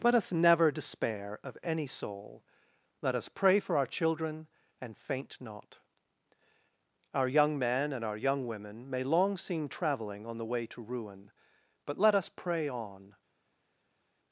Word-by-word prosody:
Let 240 +1 +6
us 225 -6 +3
never 170 -2 +7
despair 105 -6 -4
of 130 - -10
any 160 -2 -1
soul. 105 -6 -8 0.6
Let - - +2
us - - -3
pray 195 +1 +5
for - - -1
our 140 - +4
children, 160 0 -1 0.3
and 120 -4 -9
faint 135 -1 -5
not. 110 -5 -12 1.4
Our 135 -2 +2
young 150 +2 +4
men 130 +4 +1
and 125 -3 -4
our 105 -1 -3
young 135 +2 0
women 110 +3 -8
may 130 -1 -1
long 180 +8 +3
seem 165 -4 -3
travelling 115 - -3
on 115 0 -7
the 115 - -4
way 120 0 -2
to 120 - -11
ruin. 105 -4 -8 0.6
But 145 - -5
let 215 0 +6
us 195 - +1
pray 165 -4 -2
on. 100 -5 -8
135 Hz, 155 wpm, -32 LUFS, 110-160 Hz, 1.4 s, never